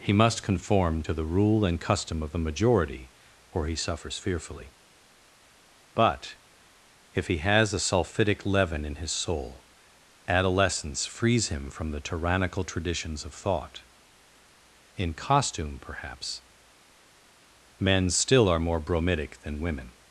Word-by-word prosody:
He 105 - +1
must 115 +2 +5
conform 95 -5 +1
to 80 - -4
the 80 -1 -4
rule 105 +6 +3
and 85 -3 0
custom 80 -1 -1
of 75 - -7
the 90 - -5
majority 80 - +1 0.4
or - - -3
he 80 - -3
suffers 75 - -4
fearfully. - - -7 1.2
But, - - +2 0.8
if - - -2
he 90 - 0
has 105 +4 +4
a 100 - -1
sulphitic 100 +4 +1
leaven 95 -7 +1
in 75 -2 -8
his - - -6
soul, - - -3 0.6
adolescence 90 -4 +2
frees 115 -2 +2
him 70 -7 -7
from 80 +4 -7
the 75 0 -7
tyrannical 90 +3 -1
traditions 80 -4 -5
of - - -13
thought. - - -4 1.1
In 85 -3 -4
costume, 85 - 0
perhaps, - - -9 1.4
men 95 -2 +3
still 115 +6 +6
are 85 -2 +4
more 85 0 -1
bromidic 85 -1 -1
than 75 0 -9
women. 65 -8 -6
90 Hz, 130 wpm, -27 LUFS, 80-100 Hz, 1.4 s, still